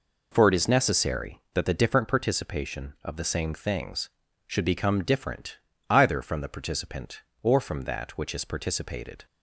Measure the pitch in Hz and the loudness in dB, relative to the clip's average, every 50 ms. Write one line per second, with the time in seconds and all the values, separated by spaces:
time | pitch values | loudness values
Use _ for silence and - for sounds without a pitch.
0 | _ _ _ _ _ _ - - 110 101 92 87 - - 123 131 - - 98 - | _ _ _ _ _ _ 6 6 8 8 8 4 2 4 2 2 4 2 0 2
1 | - 73 64 58 60 - - _ _ _ _ 90 87 - 85 - 120 110 - 131 | 0 0 -2 -4 -6 -10 -14 _ _ _ _ -2 0 0 2 2 2 4 4 2
2 | 110 - - 127 - 113 98 - - - - 78 69 - - - 69 69 - _ | 2 2 0 0 0 0 -4 -4 -6 -4 -4 -4 -4 -4 -8 -8 -10 -10 -12 _
3 | _ - 73 80 80 - - 85 80 80 78 - - 107 101 85 - - 95 - | _ -10 -6 -4 -4 -2 -2 -2 -2 -2 -4 -4 -4 -4 -2 -2 -4 -6 -8 -8
4 | - - _ _ _ _ _ _ _ _ - 104 87 90 90 - - 101 101 101 | -8 -8 _ _ _ _ _ _ _ _ -2 0 2 2 0 2 2 2 2 2
5 | 87 - 135 135 - - - - - - - _ _ _ _ _ _ _ 104 131 | 2 2 0 0 0 -10 -10 -10 -12 -18 -18 _ _ _ _ _ _ _ 6 6
6 | 139 - 80 67 60 - 85 76 71 - - - 67 - 76 - - - - 71 | 6 6 2 -4 -2 -4 -4 -4 -4 -6 -8 -8 -6 -4 -6 -6 -6 -8 -10 -10
7 | 62 - - - _ _ _ _ - 113 131 135 - - 78 71 131 - 62 55 | -10 -10 -14 -18 _ _ _ _ 2 2 2 2 2 -2 -6 -4 -4 -4 -6 -6
8 | 57 - - - 76 - - 71 - - 85 76 - 92 - - - - - 60 | -8 -8 -6 -6 -6 -6 -6 -8 -6 -6 -6 -4 -2 -4 -4 -4 -6 -6 -8 -8
9 | 57 - - - - _ _ _ | -8 -10 -14 -16 -20 _ _ _